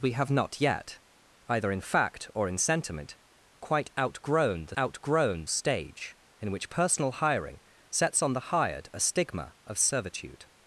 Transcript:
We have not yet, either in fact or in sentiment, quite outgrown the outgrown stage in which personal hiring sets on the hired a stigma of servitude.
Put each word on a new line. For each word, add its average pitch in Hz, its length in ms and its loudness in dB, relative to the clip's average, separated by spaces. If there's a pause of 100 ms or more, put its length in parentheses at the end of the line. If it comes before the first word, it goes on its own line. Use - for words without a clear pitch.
We 131 120 2
have 135 180 0
not 127 280 2
yet, 135 400 0 (480)
either 107 240 2
in 98 100 0
fact - 520 0
or 104 140 2
in 90 100 -2
sentiment, 87 600 -2 (420)
quite 151 400 0
outgrown 131 680 2
the - 140 -12
outgrown 127 680 0
stage - 720 -4 (220)
in 107 120 -4
which - 200 -6
personal 170 400 2
hiring 107 480 -2 (320)
sets - 320 2
on 139 100 2
the 123 180 -2
hired 104 420 0
a 107 60 -10
stigma - 540 -2 (140)
of 107 100 -6
servitude. - 680 -2 (200)